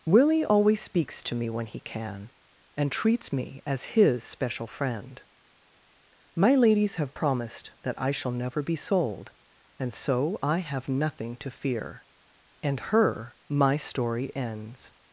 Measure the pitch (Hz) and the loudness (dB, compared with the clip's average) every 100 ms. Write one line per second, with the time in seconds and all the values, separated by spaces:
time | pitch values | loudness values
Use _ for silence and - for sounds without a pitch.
0 | - 202 294 320 311 208 208 214 - 180 | 8 6 8 4 4 6 6 2 0 -2
1 | 147 - - 120 117 113 113 120 - 113 | 0 -6 -4 -2 -2 -2 -6 -8 -8 -6
2 | 110 101 104 _ _ _ _ - 147 - | -6 -8 -12 _ _ _ _ -2 -2 2
3 | 220 233 - 135 127 139 - 139 - 226 | 2 0 0 -4 -4 -8 -4 -4 0 4
4 | 185 123 - - 123 - 113 - 135 113 | 6 4 -4 -4 -4 -4 -10 -4 -4 -4
5 | 147 131 - _ _ _ _ _ _ _ | -8 -18 -20 _ _ _ _ _ _ _
6 | _ _ _ - 208 269 233 208 208 - | _ _ _ 2 4 6 6 4 2 -2
7 | 139 - 151 127 117 - - _ 131 - | -4 0 0 0 -4 -10 -16 _ -6 -2
8 | 131 143 127 123 123 147 143 165 - 190 | -2 -2 -2 -2 -2 -4 -4 -4 0 0
9 | 127 87 98 _ _ _ _ - 127 - | 0 -4 -12 _ _ _ _ -6 -6 -4
10 | - 127 147 202 143 170 160 139 - 135 | 0 0 0 -2 -2 -2 -2 -6 -2 -2
11 | 151 - 117 120 131 - 139 117 - 117 | -2 -4 -10 -8 -10 -6 -4 -4 -6 -12
12 | _ _ _ _ _ _ 147 139 - 220 | _ _ _ _ _ _ -4 -4 0 2
13 | 175 - 120 _ _ 143 139 147 - - | 2 0 -10 _ _ 2 4 2 -2 -2
14 | 120 117 131 139 120 110 110 127 - _ | -2 -2 -4 -4 -6 -6 -10 -14 -18 _
15 | _ | _